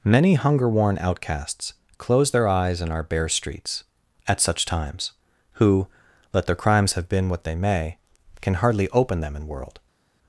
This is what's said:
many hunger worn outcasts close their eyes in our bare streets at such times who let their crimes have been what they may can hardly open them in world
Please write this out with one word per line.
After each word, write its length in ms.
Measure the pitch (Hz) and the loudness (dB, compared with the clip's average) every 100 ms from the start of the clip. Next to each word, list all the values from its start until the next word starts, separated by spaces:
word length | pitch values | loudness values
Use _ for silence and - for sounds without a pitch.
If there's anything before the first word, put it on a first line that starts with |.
many 300 | - 120 185 | 4 4 4
hunger 340 | 156 139 143 123 | 4 4 2 2
worn 300 | 107 104 98 | 2 2 0
outcasts 760 | 90 90 - 76 71 - - - _ _ | -2 -4 -6 -8 -8 -10 -12 -16 _ _
close 320 | - 127 143 | 0 2 2
their 160 | 120 110 | 2 2
eyes 340 | 92 90 87 | 2 0 -2
in 80 | 85 | -4
our 140 | 80 | -6
bare 260 | 80 80 80 | -4 -2 -2
streets 540 | - - - - - - _ _ _ - | -4 -6 -10 -10 -10 -12 _ _ _ -4
at 140 | 98 | 0
such 240 | - 85 | 0 0
times 460 | - 85 73 82 - _ _ _ _ | -2 -2 -4 -8 -10 _ _ _ _
who 320 | - 107 95 95 _ _ _ _ | 2 4 4 0 _ _ _ _
let 140 | 98 - | -2 -2
their 80 | |
crimes 380 | 85 110 104 98 | -2 2 4 2
have 160 | - 85 | -2 -2
been 200 | 95 92 | -2 -2
what 140 | 87 | -4
they 140 | 80 82 | -6 -4
may 400 | 101 95 80 - _ _ - - | -2 -2 -4 -10 _ _ -20 -6
can 140 | - | -2
hardly 320 | 90 120 107 95 | 0 0 0 2
open 280 | 123 131 87 | 2 0 -2
them 160 | 76 | -4
in 100 | 73 | -8
world 360 | 76 71 - - _ _ _ _ | -10 -12 -12 -18 _ _ _ _